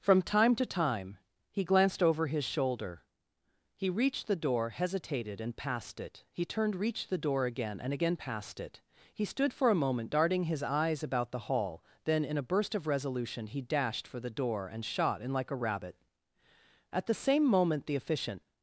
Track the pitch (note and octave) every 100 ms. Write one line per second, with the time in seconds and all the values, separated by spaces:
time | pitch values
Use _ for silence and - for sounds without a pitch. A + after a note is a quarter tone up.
0 | - F#3 F3+ G#3 A#3 A#3 G3+ - D3+ A2
1 | F#2+ G2 _ _ _ - F3+ F#3+ F#3+ -
2 | E3 D#3 D#3 D3+ C3+ - C3 B2 G2+ E2+
3 | _ _ _ _ _ _ _ _ F#3+ F3+
4 | C4+ - - F#3 D3+ B2 A2+ - F3+ F#3
5 | - C3+ G#2+ G2 A2+ - C#3+ B2 - -
6 | F2+ - _ - F3 - G#3+ F#3+ A3 -
7 | - F3+ D3 C3+ B2+ A#2+ A2 G2+ C3 C#3
8 | E3 F3 C3+ A2 - - E2 - _ _
9 | - - G#3 - C#4 - B3+ F#3+ C3+ B2
10 | A2+ D3+ E3 F#3 E3 D3+ B2 D3 E3 D#3
11 | C#3+ B2 B2 B2 - B2+ G2 E2 _ _
12 | - D#3 C#3+ D3+ B2 F#3+ G#3 G3+ D3+ C#3
13 | C3+ B2+ A#2 - G#2+ C#3 A#2+ D3 B2+ -
14 | - B2 A#2+ A2+ B2 G#2+ F#2 A2+ A2 -
15 | D#3+ F#2 B2 C3+ - C3 A2+ G2 F2+ -
16 | _ _ _ _ _ _ _ _ _ -
17 | - A3+ - D4 D4 F#3+ F3 D#3 - C#3
18 | - D3+ - G2 _ _